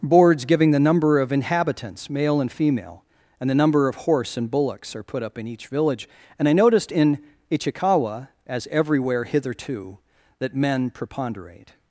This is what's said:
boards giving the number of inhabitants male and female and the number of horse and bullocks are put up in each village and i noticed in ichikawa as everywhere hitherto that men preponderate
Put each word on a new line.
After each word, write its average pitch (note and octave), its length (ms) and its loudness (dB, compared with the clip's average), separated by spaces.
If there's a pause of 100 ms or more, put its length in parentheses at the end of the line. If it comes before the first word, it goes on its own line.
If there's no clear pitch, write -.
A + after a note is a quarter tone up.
boards E3 420 6
giving D#3 260 4
the C#3+ 80 2
number D3+ 400 4
of C3 120 -2
inhabitants C#3 760 -4
male D3 320 -2
and B2 100 -4
female A2 520 -4 (360)
and B2+ 100 -4
the C3 60 0
number D3 320 4
of B2 80 -4
horse C#3+ 400 -2
and A#2 140 -6
bullocks B2+ 460 -4
are A2 80 -12
put - 180 -8
up A2+ 160 -10
in A2+ 100 -10
each A#2 200 -14
village C#3+ 420 -4 (300)
and - 100 2
i D3 40 4
noticed A3 380 4
in D3+ 280 2 (320)
ichikawa C#3 760 -2 (180)
as B2 240 -8
everywhere C3 540 0
hitherto A#2 760 -6 (400)
that C3 160 -6
men C3+ 340 0
preponderate G#2+ 840 -12 (160)